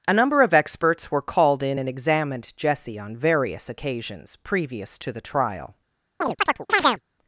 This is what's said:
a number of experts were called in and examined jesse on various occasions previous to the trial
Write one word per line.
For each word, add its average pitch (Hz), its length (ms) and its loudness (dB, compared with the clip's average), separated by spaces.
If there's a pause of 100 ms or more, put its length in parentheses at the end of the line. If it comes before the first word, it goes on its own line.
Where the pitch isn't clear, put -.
a 180 60 2
number 277 280 4
of 220 100 6
experts 165 600 2
were 143 100 2
called 143 400 4
in 139 180 -2
and 131 120 -2
examined 135 640 -2
jesse 139 420 -2
on 104 200 -10
various 135 500 0
occasions 117 720 -8
previous 127 600 -4
to - 140 -8
the 113 80 -10
trial 101 560 -4 (1500)